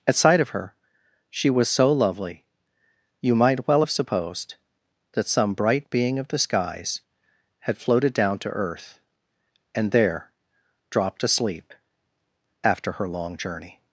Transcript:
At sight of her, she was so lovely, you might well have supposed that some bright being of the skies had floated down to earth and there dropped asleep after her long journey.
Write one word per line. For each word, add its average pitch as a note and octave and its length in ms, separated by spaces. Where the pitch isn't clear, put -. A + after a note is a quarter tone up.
At C3 80
sight E3 260
of C3+ 80
her, G2 240
she - 200
was B2 200
so C3+ 220
lovely, G2 520
you B2 160
might B2+ 320
well D3 140
have D#3 100
supposed F2+ 640
that A2 140
some G#2 280
bright A#2 340
being B2+ 300
of C3 80
the D3 120
skies F2 640
had - 180
floated B2+ 340
down G2+ 260
to - 100
earth F#2 500
and G#2+ 180
there F#2 400
dropped F#2+ 320
asleep G#2 500
after G2 280
her F#2+ 160
long F2 280
journey. E2 440